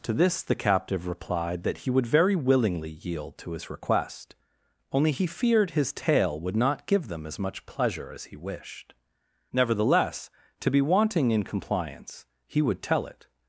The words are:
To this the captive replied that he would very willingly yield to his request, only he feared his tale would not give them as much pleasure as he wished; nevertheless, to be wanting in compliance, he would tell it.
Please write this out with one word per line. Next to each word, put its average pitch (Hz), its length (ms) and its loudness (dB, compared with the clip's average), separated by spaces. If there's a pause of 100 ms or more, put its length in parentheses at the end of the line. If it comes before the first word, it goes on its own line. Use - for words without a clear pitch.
To 110 100 -2
this 170 280 2
the - 140 0
captive 92 520 0
replied 87 560 -2
that 95 160 -2
he - 100 -4
would 127 180 2
very 170 280 4
willingly 117 540 2
yield 78 500 -6
to - 120 -8
his 80 180 -6
request, - 640 -2 (560)
only 151 200 4
he 175 160 0
feared 220 440 2
his 147 220 0
tale 95 460 2
would 90 160 -2
not 123 320 0
give 185 200 2
them 80 180 -6
as 78 140 -8
much 98 260 -6
pleasure 85 460 -2
as 71 140 -12
he - 100 -14
wished; - 580 -10 (580)
nevertheless, 117 760 2 (320)
to 131 100 0
be 139 100 4
wanting 170 500 2
in 107 120 2
compliance, 85 840 -6 (220)
he 151 140 0
would 110 200 0
tell - 240 -2
it. - 220 -16 (200)